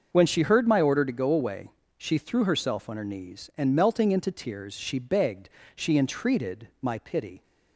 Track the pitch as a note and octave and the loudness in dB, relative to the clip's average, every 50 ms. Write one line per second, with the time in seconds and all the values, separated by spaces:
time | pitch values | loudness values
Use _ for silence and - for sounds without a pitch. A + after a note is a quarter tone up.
0 | _ _ - F3 F3 D#3+ - E3+ D3+ - G#3+ A#3+ A#3+ A#3 A3 G3 D#3 C#3+ C#3 C#3+ | _ _ 4 4 4 6 4 0 4 4 4 4 6 4 4 4 4 4 4 2
1 | C#3+ C3 A#2+ A#2+ C3 C3+ D#3+ D#3+ B2+ G#2+ G2 F#2 F#2+ - _ _ _ _ _ _ | 0 0 -2 -2 0 0 0 0 0 -2 -6 -8 -12 -16 _ _ _ _ _ _
2 | - - D#3+ D3 - - - B3 A3+ F#3+ E3 - - C3 A2 G2+ - - A2 A2 | -4 -2 -2 -2 -2 -2 0 0 2 2 0 -2 -2 -4 -4 -4 -6 -8 -8 -8
3 | G#2 G2+ G2+ F#2+ F#2 F2+ - - - - _ - C#3+ C3 C3+ D3+ F3+ A3 A3 - | -6 -6 -8 -8 -10 -14 -16 -16 -18 -16 _ -2 0 2 2 4 2 2 2 2
4 | A3 G#3 F#3+ F#3+ - G3 F3 - - C3 G2+ G2+ G2 G2+ - - - - - B2+ | 2 2 2 0 -2 -4 -8 -6 -8 -8 -8 -8 -10 -12 -12 -12 -10 -6 -6 -8
5 | B2 B2+ F#3 G#3 F3 B2 G2 F#2+ F#2+ - _ - - - _ - - - D3+ D3 | -4 -2 0 0 0 -2 -4 -8 -16 -20 _ -20 -20 -20 _ -8 -2 2 4 4
6 | C3+ B2+ - - - A#3+ C4+ F#3+ A#2+ F#2+ F2+ - A2+ - _ _ - B2+ A#2 G#2+ | 2 2 -2 -4 -2 0 0 0 -2 -4 -8 -10 -14 -20 _ _ -6 -6 -6 -6
7 | _ - - E3 A2+ F#2 F2 - _ _ _ _ _ _ _ | _ -6 -6 -6 -6 -6 -16 -18 _ _ _ _ _ _ _